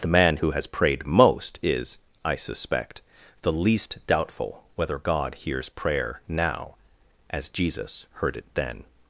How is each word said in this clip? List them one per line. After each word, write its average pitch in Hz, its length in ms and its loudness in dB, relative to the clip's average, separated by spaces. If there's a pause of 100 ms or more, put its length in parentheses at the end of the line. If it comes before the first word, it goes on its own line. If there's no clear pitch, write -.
The 90 60 -2
man 85 300 6
who 76 180 0
has 71 120 -4
prayed 71 400 0
most 85 560 4
is, 64 380 -2 (240)
I 73 140 0
suspect, - 640 -4 (400)
the 87 100 2
least 98 540 2
doubtful - 600 -2 (100)
whether 78 240 -2
God 73 340 -2
hears 65 360 -6
prayer 67 580 -4
now 80 480 -4 (540)
as 69 200 -6
Jesus - 640 -4
heard 65 220 -4
it 62 100 -12 (100)
then. 60 280 -4 (260)